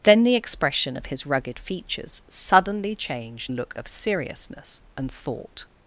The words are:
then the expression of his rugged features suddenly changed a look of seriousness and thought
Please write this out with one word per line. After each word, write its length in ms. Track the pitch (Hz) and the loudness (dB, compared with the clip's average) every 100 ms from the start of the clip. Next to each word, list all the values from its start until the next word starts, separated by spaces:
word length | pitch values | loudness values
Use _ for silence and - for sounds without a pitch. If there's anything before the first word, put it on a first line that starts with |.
then 200 | 214 214 | 8 8
the 120 | 233 | 8
expression 600 | 247 - - 147 - 143 127 | 4 2 0 0 0 -2 -4
of 100 | - | -6
his 200 | 135 143 | -6 0
rugged 320 | 135 127 - | -2 -2 -12
features 640 | - 185 - - - - - | -8 -8 -6 -8 -8 -10 -4
suddenly 680 | - - 190 196 208 202 | -2 6 6 6 -4 -4
changed 580 | 214 - 127 113 117 - | -6 -6 -6 -8 -10 -6
a 20 | |
look 280 | 123 - - | -6 -6 -6
of 120 | - | -6
seriousness 960 | - 214 190 135 - - - - - - - | -2 0 0 -2 -6 -6 -8 -10 -10 -12 -8
and 140 | 131 | -8
thought 560 | - - 120 - - - _ | -6 -6 -6 -8 -12 -14 _